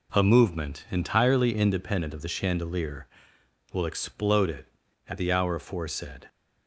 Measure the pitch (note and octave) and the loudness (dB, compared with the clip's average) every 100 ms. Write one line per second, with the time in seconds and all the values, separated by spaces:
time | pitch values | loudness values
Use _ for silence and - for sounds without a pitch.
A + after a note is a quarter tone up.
0 | _ G2+ G2 A#2+ A2 D#2+ D2 C#2+ - F#2 | _ 2 6 6 6 0 -6 -8 -4 -4
1 | F2 A2 B2 C3 B2 G#2+ G#2 F#2 - G2 | 0 2 2 2 0 2 2 0 -2 -4
2 | D#2 D2+ E2+ - F#2+ F2+ E2 F2+ D#2 C#2 | -2 -6 -8 -4 -2 -2 -2 -4 -4 -8
3 | - _ _ _ _ _ _ F#2 E2 - | -16 _ _ _ _ _ _ -4 -4 -6
4 | - - G#2 G#2 F#2 C#2 - _ _ _ | -12 -4 2 2 2 -2 -12 _ _ _
5 | - F#2+ F2+ F2+ F2+ E2+ - F2+ D#2+ - | -12 -4 0 0 0 -4 -6 -6 -6 -8
6 | C#2+ C#2 - _ _ _ | -10 -14 -18 _ _ _